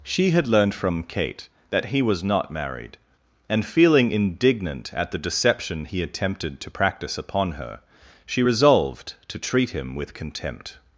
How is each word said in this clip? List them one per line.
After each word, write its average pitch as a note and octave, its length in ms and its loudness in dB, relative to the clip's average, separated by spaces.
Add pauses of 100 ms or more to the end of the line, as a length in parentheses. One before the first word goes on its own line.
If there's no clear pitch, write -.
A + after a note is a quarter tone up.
She F#3 280 0
had D#3+ 160 2
learned G#2 260 4
from E2+ 300 -2
Kate - 440 -6 (220)
that F#2+ 160 0
he C3+ 160 -2
was G2 220 0
not G2 260 0
married; C2+ 460 -8 (540)
and G#2+ 160 0
feeling D#3 460 6
indignant F#2+ 840 0
at F2 180 -2
the F#2 60 -4
deception E2 680 -2
he F2+ 160 -4
attempted E2 600 -4
to - 80 -14
practice - 500 -2
upon F#2+ 360 -2
her, A#1+ 260 -12 (460)
she - 180 0
resolved A#2 760 2 (140)
to - 100 -10
treat B2 320 0
him C2 240 -6
with C#2+ 200 -8
contempt. - 640 -10 (200)